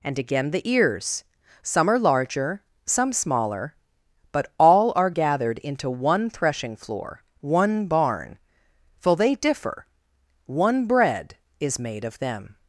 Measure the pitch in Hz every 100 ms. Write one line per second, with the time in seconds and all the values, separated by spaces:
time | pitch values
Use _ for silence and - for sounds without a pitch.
0 | 147 139 123 135 143 160 226 254 170 95
1 | - - _ _ _ _ - 175 165 247
2 | 196 131 131 139 139 196 _ _ - -
3 | 262 240 170 127 110 101 135 _ _ _
4 | _ _ _ 143 - - 165 190 226 -
5 | 185 170 156 143 117 117 147 139 139 127
6 | 139 185 226 - 160 - 120 110 - 104
7 | - - _ _ 143 170 202 214 190 160
8 | 143 98 64 - _ _ _ _ _ _
9 | 185 170 233 277 294 294 - - - _
10 | _ _ _ _ - 139 208 262 226 254
11 | 196 101 - - _ _ 147 127 117 107
12 | 113 - 131 110 - -